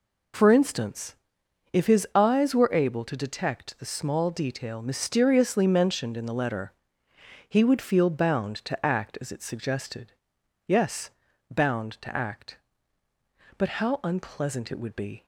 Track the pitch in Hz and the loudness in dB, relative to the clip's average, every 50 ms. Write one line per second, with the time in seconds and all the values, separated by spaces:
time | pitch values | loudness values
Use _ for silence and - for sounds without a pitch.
0 | _ _ _ _ _ _ - - 214 208 226 269 277 - - - 110 104 - - | _ _ _ _ _ _ 2 6 8 8 8 8 6 2 -2 -6 -6 -6 -8 -12
1 | - - - _ _ _ _ _ _ _ _ _ _ _ - 190 165 - 220 208 | -14 -14 -16 _ _ _ _ _ _ _ _ _ _ _ 0 2 6 6 4 4
2 | - - _ 196 208 226 254 277 285 269 262 240 240 - - 170 143 127 120 117 | 4 2 _ 4 4 4 4 2 2 2 4 2 2 4 4 2 0 0 -2 -4
3 | 113 - 143 127 143 135 - - 180 156 120 - - - - _ - - - - | -8 -8 -8 -8 -8 -8 -6 -4 -4 -4 -4 -6 -12 -20 -16 _ -12 -10 -8 -6
4 | - 147 147 160 165 175 165 - 156 127 - - - 113 113 113 113 127 135 - | -4 -2 -2 0 -2 -2 -2 -4 -4 -4 -6 -8 -10 -10 -10 -8 -8 -8 -6 -6
5 | - - - 233 247 269 269 254 247 - - 208 190 190 185 180 180 190 180 - | -6 -2 2 4 4 6 6 4 4 2 2 2 2 4 4 4 4 2 0 -4
6 | 135 117 113 117 117 117 117 123 123 120 113 95 95 101 _ _ _ _ _ _ | -6 -6 -6 -6 -6 -4 -4 -2 -2 -2 -4 -6 -8 -10 _ _ _ _ _ _
7 | _ _ _ _ - - - - - _ - 208 226 240 269 240 - - 196 180 | _ _ _ _ -20 -20 -20 -20 -20 _ 2 4 4 4 4 2 0 0 2 4
8 | 175 180 160 139 165 165 156 123 104 104 107 - _ - - - - 147 127 110 | 4 2 2 2 2 2 2 0 -2 -4 -8 -10 _ -10 -6 -2 0 0 0 0
9 | 107 - - - - - - - - - 123 113 - 135 131 139 - - - 107 | -2 -6 -12 -14 -12 -12 -12 -12 -10 -10 -10 -6 -4 -4 -4 -4 -6 -10 -14 -14
10 | 117 _ _ _ _ _ _ _ _ _ _ _ _ - 175 233 202 131 - - | -14 _ _ _ _ _ _ _ _ _ _ _ _ 0 2 2 2 0 -6 -12
11 | - - _ _ _ _ _ _ _ _ 113 - 147 143 123 113 110 110 - _ | -12 -14 _ _ _ _ _ _ _ _ 0 0 2 2 0 -2 -4 -8 -12 _
12 | - - - - 123 104 101 _ - - - _ _ _ _ _ _ _ _ _ | -14 -8 -6 -4 -4 -4 -8 _ -18 -20 -20 _ _ _ _ _ _ _ _ _
13 | _ _ _ _ _ _ _ _ _ - _ _ 196 180 - - 220 233 277 - | _ _ _ _ _ _ _ _ _ -20 _ _ -4 -4 -2 -2 -2 -2 -2 -2
14 | - 170 180 185 - - - - 143 143 131 127 113 - - - 120 113 - - | -2 -2 -4 -4 -6 -8 -8 -6 -6 -4 -4 -6 -8 -8 -8 -8 -8 -8 -8 -8
15 | 101 101 - - _ | -8 -8 -10 -12 _